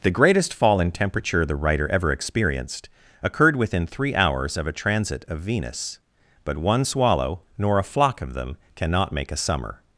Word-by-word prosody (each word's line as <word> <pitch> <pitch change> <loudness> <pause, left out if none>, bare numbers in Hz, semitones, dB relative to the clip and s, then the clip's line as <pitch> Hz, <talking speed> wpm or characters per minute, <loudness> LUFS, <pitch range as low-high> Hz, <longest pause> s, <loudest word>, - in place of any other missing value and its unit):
The 95 - +4
greatest 190 - +5
fall 105 - +4
in 85 0 +1
temperature 90 -2 0
the 75 0 -3
writer 75 0 0
ever 90 -5 +1
experienced 65 -1 -3 0.3
occurred 155 0 +5
within 100 -8 -1
three 135 +9 -3
hours 70 -3 +2
of - - -3
a - - -3
transit 105 -1 -2
of 80 -3 -7
Venus; 110 +4 -5 0.4
but 75 -1 -5
one 105 - +2
swallow 95 - +1 0.2
nor 100 -1 +2
a - - +2
flock 140 +5 +1
of 65 - -8
them 65 0 -8 0.2
cannot 90 +1 -1
make 70 -3 -5
a - - -7
summer. - - -3
95 Hz, 180 wpm, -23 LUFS, 75-115 Hz, 0.4 s, greatest